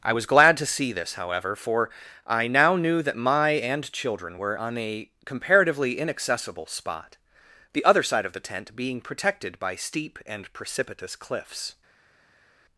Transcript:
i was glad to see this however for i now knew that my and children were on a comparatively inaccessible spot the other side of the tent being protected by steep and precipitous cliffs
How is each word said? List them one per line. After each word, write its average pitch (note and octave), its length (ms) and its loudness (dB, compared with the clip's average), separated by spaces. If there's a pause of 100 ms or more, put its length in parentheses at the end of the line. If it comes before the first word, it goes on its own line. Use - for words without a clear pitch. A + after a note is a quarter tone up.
i A2+ 100 2
was A#2 140 0
glad D3+ 320 8
to D3+ 80 -2
see B2+ 280 -2
this E2+ 200 -6
however F2+ 420 -4
for A#2 340 0 (360)
i A#2 220 0
now D3+ 300 6
knew E3 240 0
that C#3+ 160 -4
my D3 340 2
and C#3 400 -2
children F2+ 480 -6
were G2+ 200 -2
on A#2 200 -6
a A2 340 -6 (140)
comparatively C#3+ 720 2
inaccessible A#2 680 -4
spot - 500 -10 (560)
the D3 140 -4
other F#3+ 160 8
side A2 240 0
of F2+ 80 -6
the F#2+ 60 -10
tent G2 360 -10
being B2 240 -6
protected - 580 -4
by F#2 180 -6
steep - 500 -8
and G#2 260 -12
precipitous - 640 -8
cliffs - 600 -10 (1040)